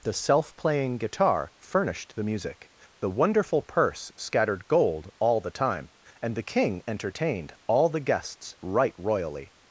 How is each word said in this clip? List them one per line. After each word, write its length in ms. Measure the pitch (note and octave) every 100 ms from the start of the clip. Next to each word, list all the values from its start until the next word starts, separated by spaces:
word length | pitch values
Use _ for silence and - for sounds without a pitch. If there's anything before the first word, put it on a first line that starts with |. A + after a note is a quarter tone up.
The 100 | A2
Self 420 | G2+ - C#3+ D3+
playing 420 | - D#3+ D3 C3+ B2
Guitar 540 | A2 - F#3+ F2+ C#2+ _
furnished 560 | - F#3+ F3 E2+ -
the 80 | -
music, 480 | G#2+ G#2+ E2 - - _ - _
the 80 | G2+
wonderful 520 | F#2+ F3 G#3+ G3 D3+
purse 500 | - - A#2+ - - -
scattered 500 | - B2 G#2+ G2 -
gold 440 | D#3+ A#2 D#2+ E2+ _
all 220 | A2+ A2+
the 100 | F2
time, 400 | - C3 F2+ C2 _ - -
and 120 | A#2
the 140 | A2+ -
king 320 | - C3+ F2+ -
entertained 680 | G#2 G2+ - D#3+ G2+ D2 - -
all 200 | A#2+ D#3+
the 140 | D#3
guests 540 | C#3 G2+ - - - -
right 320 | F2+ G#2 C3 -
royally. 560 | F#2+ G#2 E2 C#2+ C#2 _ _